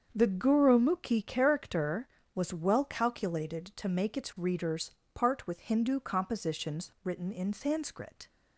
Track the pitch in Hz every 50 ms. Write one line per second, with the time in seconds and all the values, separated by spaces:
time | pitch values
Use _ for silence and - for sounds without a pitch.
0 | _ _ - 202 233 202 190 185 233 262 285 294 285 269 247 240 240 285 359 -
1 | - - 233 220 208 - - 254 254 285 302 277 - - - 170 147 147 160 233
2 | 262 _ _ _ _ _ _ 185 180 - 185 165 160 190 208 254 285 - - -
3 | 226 240 240 - - 180 170 160 156 151 165 165 180 - _ - - 185 180 180
4 | 196 220 - 277 - - - - 175 180 180 170 175 165 160 165 - - _ _
5 | _ _ _ - 240 240 269 - - - 175 - - - 220 226 233 247 269 269
6 | _ - - 185 190 - - - - 165 160 - - 160 147 160 - - _ _
7 | _ 185 180 - 175 185 - - 180 202 208 - - 285 302 320 294 - - -
8 | 104 - _ _ - _ _ _ _ _ _